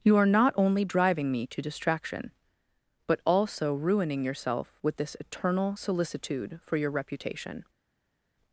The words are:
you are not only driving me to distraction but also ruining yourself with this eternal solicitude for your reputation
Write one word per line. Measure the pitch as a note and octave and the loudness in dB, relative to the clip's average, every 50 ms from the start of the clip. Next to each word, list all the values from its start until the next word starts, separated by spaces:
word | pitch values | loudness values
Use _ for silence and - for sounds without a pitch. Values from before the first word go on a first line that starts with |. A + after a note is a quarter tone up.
| _ | _
you | G#3 G#3+ | 6 6
are | G3+ G3+ | 6 6
not | G3+ G3 G#3+ A#3+ C#4 - | 6 6 6 6 4 4
only | - G3 G3 G3 G3+ G3+ | 4 2 4 4 2 0
driving | F3+ - F3+ F3+ F#3+ F3+ D#3 C#3+ C3+ | 0 2 4 4 4 2 2 0 -2
me | C3 A#2+ A#2 | -2 -2 -4
to | - - - | -4 -6 -6
distraction | - D3+ - - - E3 D#3+ D#3+ - - - - - - _ _ _ _ _ _ _ _ _ _ _ _ _ _ _ | -6 -6 -8 -2 0 0 0 0 -4 -8 -8 -8 -10 -12 _ _ _ _ _ _ _ _ _ _ _ _ _ _ _
but | - D#3+ - _ | -2 -2 0 _
also | D#3+ F3 F#3+ G#3+ G#3 - - D#3 D3 C#3+ | 2 4 4 2 0 -4 -4 -2 -2 -2
ruining | C#3 D3+ F3 G3+ G#3 F3+ D#3 C#3+ C#3 | 0 0 0 2 2 0 0 -2 -2
yourself | C3 C3 C3+ - - C3 A#2+ B2 - _ _ _ | -2 -4 -6 -4 -4 -4 -2 -2 -4 _ _ _
with | - D3+ - | -4 -4 -2
this | - D#3 - - - | -2 -8 -8 -8 -14
eternal | - _ - - - F3+ F3+ F#3+ G3 G3 G3+ | -14 _ -10 -2 -2 0 0 0 0 -2 -4
solicitude | - - - F#3+ F3 F3 - - C#3+ - - D3+ C3 G#2 - D#3+ E3 | -6 -4 -2 0 0 -2 -2 -4 -10 -8 -6 -6 -6 -6 -8 -10 -16
for | _ - E3 | _ -4 -2
your | D#3 D3 C#3+ | -2 -2 -2
reputation | C#3+ C#3+ C#3 - C#3+ - - - - - - - - - - _ _ _ _ _ _ _ _ _ _ _ _ _ _ _ _ _ | -2 -4 -6 -6 -10 -8 -8 -8 -8 -8 -10 -10 -10 -12 -14 _ _ _ _ _ _ _ _ _ _ _ _ _ _ _ _ _